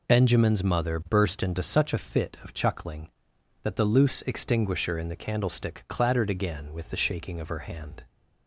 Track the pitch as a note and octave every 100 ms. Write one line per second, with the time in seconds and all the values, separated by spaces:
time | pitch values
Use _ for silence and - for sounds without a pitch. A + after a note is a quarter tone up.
0 | - A#2+ B2+ A#2+ A2 G#2+ F#2+ E2+ E2 E2
1 | - G#2 G#2 - F#2 F2+ - D3+ D3 -
2 | - - F#2+ - - - A2+ - E2 D#2
3 | D#2+ _ _ _ _ _ A2 - G#2 A#2
4 | C#3 - - - - A#2 G2+ F2 - E2
5 | E2 E2+ - G#2+ F#2+ - E2+ - - -
6 | A#2+ B2+ G2+ F#2+ F#2 D#2 D2 D#2 - -
7 | - F2 - E2+ D#2+ D#2+ - E2 C#2+ -
8 | - _ _ _